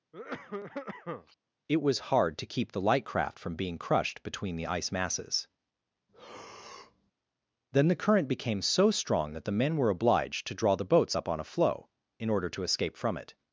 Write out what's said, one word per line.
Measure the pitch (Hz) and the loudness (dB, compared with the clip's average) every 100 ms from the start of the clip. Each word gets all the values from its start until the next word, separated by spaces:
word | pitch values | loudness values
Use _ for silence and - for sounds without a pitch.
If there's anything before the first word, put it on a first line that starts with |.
| _ 160 262 285 - 202 202 285 254 - - 127 82 _ _ _ - | _ -18 -12 -12 -10 -12 -10 -12 -12 -12 -12 -12 _ _ _ _ -2
It | 156 | 0
was | 143 127 - | 2 0 2
hard | 131 87 80 | 4 4 0
to | - | -6
keep | - 107 | -4 -4
the | 101 | 0
light | 98 131 - | 2 2 2
craft | 90 71 - | -2 -2 -4
from | 92 85 | -8 -4
being | 92 85 | -4 -6
crushed | - 131 76 - | 0 0 0 -8
between | - - 98 82 | -12 -8 -6 -4
the | 82 | -4
ice | 87 - | -4 -2
masses. | 92 90 - - - - _ _ _ _ _ _ - - - - - - - - _ _ _ _ _ _ _ _ | -2 -2 -4 -4 -6 -6 _ _ _ _ _ _ -20 -20 -18 -18 -18 -18 -18 -20 _ _ _ _ _ _ _ _
Then | 135 156 | 4 4
the | 175 | 2
current | - 214 135 | 4 2 2
became | 127 120 101 | -2 -2 -2
so | - - 208 | 0 4 4
strong | 202 - 98 76 | 4 0 0 0
that | 78 | -4
the | - | -2
men | 101 139 160 | 0 2 2
were | 117 | 2
obliged | 87 117 92 67 - - | 4 4 4 2 -6 -8
to | |
draw | 98 107 92 | 0 2 2
the | 95 | 4
boats | 170 - | 4 4
up | 92 - | -2 -2
on | 78 | -4
a | |
floe, | 78 - 147 - - _ _ _ | -4 2 2 0 -10 _ _ _
in | 113 | -2
order | 104 85 | 0 -2
to | - | -4
escape | 90 - 85 - | -4 -2 -2 -2
from | 117 82 | -4 -4
it. | - _ _ | -10 _ _